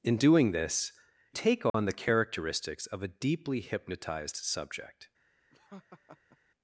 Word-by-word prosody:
In 120 0 +3
doing 145 -2 +7
this, 80 -2 0 0.4
take 230 +2 +1
on 110 -2 +2
the 95 - -1
characteristics 115 -1 -1
of 100 -1 -9
a 100 - -4
deeply 135 - -3
hypnotized 75 -5 -6
subject. - - -6
115 Hz, 110 wpm, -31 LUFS, 95-140 Hz, 0.4 s, doing